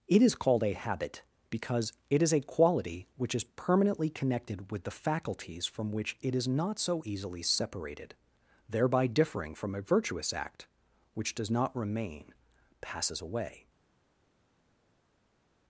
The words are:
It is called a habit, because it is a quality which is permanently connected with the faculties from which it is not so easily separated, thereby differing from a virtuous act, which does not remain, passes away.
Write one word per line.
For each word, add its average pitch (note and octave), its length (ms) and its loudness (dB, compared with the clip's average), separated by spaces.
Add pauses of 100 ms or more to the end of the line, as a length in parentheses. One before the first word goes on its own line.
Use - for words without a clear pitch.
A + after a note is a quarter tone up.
It G3 140 8
is B3 140 6
called A#2 280 4
a G2+ 100 2
habit, F2 500 -4 (280)
because A#2+ 420 -2 (160)
it D3 140 4
is D#3+ 100 4
a D3 80 4
quality G#2 640 2 (100)
which B2 180 -2
is A2+ 80 0
permanently F#3+ 680 2
connected A#2+ 640 -4
with G#2 140 -6
the - 120 -8
faculties G#2 720 -4
from G#2+ 240 -6
which G#2+ 320 -6
it B2+ 120 -2
is B2 120 0
not D#3+ 320 0
so E3 260 -2
easily F#2+ 380 -6
separated, - 720 -2 (540)
thereby B2+ 380 4
differing A2 480 0
from G2 200 -4
a G2+ 80 -4
virtuous G2+ 500 0
act, - 340 -8 (480)
which A2 200 -4
does G#2+ 160 -4
not A#2+ 240 2
remain, G#2 600 -4 (460)
passes - 400 -6
away. F2+ 440 -6 (2000)